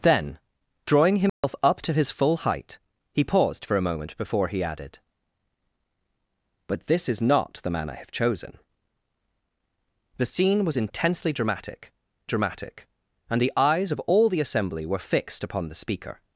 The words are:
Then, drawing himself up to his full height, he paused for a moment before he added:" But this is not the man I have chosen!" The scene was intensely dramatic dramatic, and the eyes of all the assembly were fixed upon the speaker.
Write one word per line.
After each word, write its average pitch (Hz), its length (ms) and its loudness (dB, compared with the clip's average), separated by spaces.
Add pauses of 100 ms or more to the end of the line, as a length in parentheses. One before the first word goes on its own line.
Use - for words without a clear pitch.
Then, 90 380 2 (460)
drawing 165 320 4
himself 190 440 0
up 151 220 2
to 160 100 -2
his 143 180 2
full 156 260 0
height, - 420 -4 (340)
he 147 100 2
paused 139 420 2
for 104 120 0
a 92 60 2
moment 80 340 -4
before 98 300 -2
he 92 160 -2
added:" 76 360 -8 (1700)
But 92 200 -6
this 180 200 2
is 107 140 0
not 123 400 2
the - 80 -4
man 80 180 -2
I 69 60 -8
have - 160 -16
chosen!" - 480 -4 (1600)
The 127 80 0
scene 196 400 2
was 160 100 0
intensely 165 560 0
dramatic - 600 -6 (320)
dramatic, - 640 -4 (400)
and 120 100 0
the 127 160 2
eyes 160 360 2
of 151 160 -2
all 208 240 4
the 170 100 0
assembly 90 460 0
were 92 260 -2
fixed - 300 -2
upon 92 260 -4
the 76 60 -10
speaker. - 440 -4 (160)